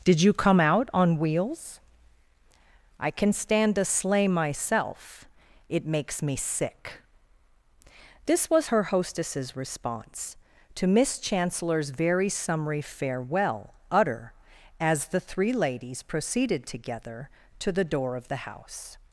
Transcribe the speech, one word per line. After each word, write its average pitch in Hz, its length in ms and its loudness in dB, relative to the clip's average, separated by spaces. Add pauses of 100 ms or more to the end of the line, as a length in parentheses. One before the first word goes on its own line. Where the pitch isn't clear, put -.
Did 175 180 6
you 202 120 6
come 190 260 6
out 170 340 4
on 175 260 4
wheels? 170 600 -2 (1200)
I 151 120 -2
can 208 220 2
stand 214 440 2
a 196 80 2
sleigh 202 420 2
myself; 165 1000 -2 (440)
it 165 160 -2
makes 151 380 -4
me 147 120 -2
sick." - 680 -6 (1200)
This 339 240 2
was 320 200 4
her 214 180 2
hostess's 160 720 -4
response - 800 -10 (380)
to 185 120 0
Miss 226 320 4
Chancellor's 170 680 -2
very 175 400 0
summary 151 520 -2
farewell, 127 920 -4 (180)
utter 123 420 0 (460)
as 160 280 0
the 185 120 -2
three 196 320 -2
ladies 127 520 -2
proceeded 170 640 -2
together 120 640 -10 (300)
to 196 140 -2
the 190 100 0
door 135 320 -2
of 123 140 -10
the 139 80 -4
house. - 640 -14 (140)